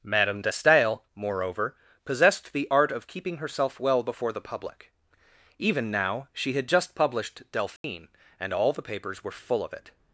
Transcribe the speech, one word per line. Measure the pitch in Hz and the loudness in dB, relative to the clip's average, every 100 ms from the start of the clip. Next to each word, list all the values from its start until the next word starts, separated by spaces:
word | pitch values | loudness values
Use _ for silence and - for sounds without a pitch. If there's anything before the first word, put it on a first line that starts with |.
Madame | 104 104 101 101 | 0 2 2 0
de | 107 | -4
Stael, | - 156 156 113 110 _ | 2 6 6 4 -2 _
moreover, | - 104 98 92 90 110 _ _ _ - | -8 -4 -2 -2 -2 -6 _ _ _ -6
possessed | 127 175 190 - | 6 6 4 -8
the | 143 139 | -6 2
art | 139 147 | 2 2
of | 120 - | -2 -10
keeping | 185 185 165 | -10 -8 -8
herself | 151 - 135 - | -8 -2 -2 0
well | 135 127 | 2 2
before | 120 117 120 | 0 -4 -4
the | 104 | -4
public. | - 110 95 _ - _ _ _ _ _ _ _ | -8 -10 -10 _ -20 _ _ _ _ _ _ _
Even | 185 147 113 | 0 0 -2
now | 104 95 113 139 | -2 -2 -4 -8
she | - 135 | -6 -4
had | 131 127 | -4 2
just | 175 - | 2 2
published | - 143 123 104 - - | 0 0 0 -6 -12 -6
Delphine | 113 101 - 147 87 82 _ - _ | -4 -4 -6 -12 -12 -18 _ -20 _
and | 95 | -4
all | 92 117 | 2 0
the | - | 0
papers | - 104 95 95 | -6 -8 -6 -8
were | 101 | -10
full | - - 120 | -12 -2 -2
of | 85 | -2
it. | 80 - _ _ | -10 -16 _ _